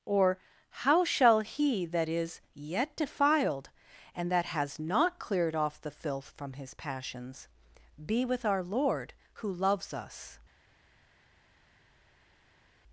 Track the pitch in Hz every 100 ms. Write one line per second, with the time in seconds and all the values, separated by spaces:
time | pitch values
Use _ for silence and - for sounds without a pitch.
0 | - 202 185 185 _ _ _ - 262 330
1 | 349 - 247 220 208 - 294 214 165 170
2 | 160 165 165 - _ - 147 180 302 -
3 | 302 - 285 311 208 139 - _ - -
4 | - - 175 180 - 156 143 - 160 196
5 | 349 - - 185 165 156 151 - 147 -
6 | 156 139 - - 139 131 135 - 160 131
7 | 131 127 123 131 - _ - - - -
8 | 151 226 247 247 220 196 180 214 285 151
9 | 120 - _ - 214 175 190 202 - 135
10 | 101 - - - - _ _ _ _ _
11 | _ _ _ _ _ _ _ _ _ _
12 | _ _ _ _ _ _ _ _ -